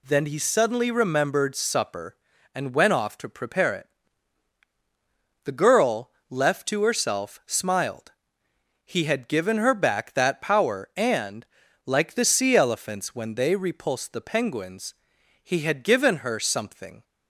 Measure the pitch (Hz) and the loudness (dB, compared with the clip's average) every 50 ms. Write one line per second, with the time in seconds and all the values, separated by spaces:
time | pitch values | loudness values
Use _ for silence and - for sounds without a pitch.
0 | _ 131 147 143 151 151 147 151 - - - 220 226 220 240 240 240 240 233 240 | _ 2 0 0 2 0 -4 -4 -4 -2 2 2 2 2 2 -2 -2 0 0 0
1 | 226 180 156 151 147 143 139 143 139 135 135 - - - - 135 110 - - 87 | 0 2 2 0 0 2 0 0 0 0 -2 -4 -6 -2 -2 -2 -2 -2 -8 -12
2 | 82 92 _ _ _ _ _ _ _ _ _ 127 139 135 123 143 175 214 185 131 | -12 -12 _ _ _ _ _ _ _ _ _ -8 -8 -2 2 2 4 4 4 2
3 | 107 107 - - - 120 _ - 127 113 - 185 180 135 101 90 - _ _ _ | 0 -4 -8 -10 -14 -14 _ -10 -12 -6 -2 0 0 0 -2 -6 -12 _ _ _
4 | _ _ _ _ _ _ _ _ _ _ _ _ _ _ _ _ _ _ _ _ | _ _ _ _ _ _ _ _ _ _ _ _ _ _ _ _ _ _ _ _
5 | _ _ _ _ _ _ _ _ _ - 139 123 180 233 262 226 151 123 110 110 | _ _ _ _ _ _ _ _ _ -10 -2 2 4 6 6 6 6 4 0 -4
6 | 127 _ _ _ _ _ 131 127 131 156 190 - - - 214 208 208 226 226 - | -8 _ _ _ _ _ -2 2 2 2 2 0 -6 -6 -2 0 0 0 0 0
7 | - 117 104 101 101 - - - _ - - - - 185 185 185 156 110 - - | -2 -2 -2 -4 -6 -8 -12 -20 _ -6 -6 -4 -2 0 0 0 0 -2 -6 -10
8 | _ - _ _ _ _ _ _ _ _ _ _ _ _ _ _ _ - - 180 | _ -20 _ _ _ _ _ _ _ _ _ _ _ _ _ _ _ -4 -2 -2
9 | 156 151 147 135 123 - 147 156 165 202 226 214 214 262 262 202 165 123 104 104 | 0 0 -2 -2 -2 -2 -2 0 0 0 0 2 2 0 2 2 2 0 0 -2
10 | - - _ 135 127 135 135 _ - - 202 214 185 123 101 95 98 _ _ 180 | -6 -4 _ 2 2 2 0 _ -2 2 2 2 4 2 -2 -4 -8 _ _ -2
11 | 214 247 226 139 107 98 101 113 - _ _ _ _ _ _ _ _ - 131 143 | 0 0 0 0 -2 -6 -10 -14 -16 _ _ _ _ _ _ _ _ 0 0 0
12 | 165 - - 247 240 - - - 254 262 254 202 143 120 113 - - - 107 98 | 0 0 0 0 2 2 2 2 2 4 6 6 4 4 0 -4 -6 -10 -10 -8
13 | - - _ 120 113 113 110 117 127 151 190 202 185 180 151 _ - 156 131 120 | -10 -10 _ -8 -8 -6 -2 0 0 2 2 0 0 -4 -6 _ -4 -4 -4 -4
14 | - - - 117 - - - 226 247 220 139 110 92 92 92 98 - - - _ | -8 -10 -10 -12 -10 -4 -2 -2 -2 -2 -4 -6 -8 -10 -14 -14 -14 -16 -16 _
15 | _ _ _ _ _ _ _ _ _ - 185 170 143 160 156 135 120 190 233 262 | _ _ _ _ _ _ _ _ _ -4 -4 -2 0 -2 -2 -2 2 2 2 4
16 | 285 269 190 135 - 123 113 104 - - - 127 104 98 - _ 95 87 - 113 | 4 2 2 0 -4 -6 -4 -2 -2 -2 -2 -2 -4 -6 -12 _ -16 -16 -16 -20
17 | _ _ _ _ _ | _ _ _ _ _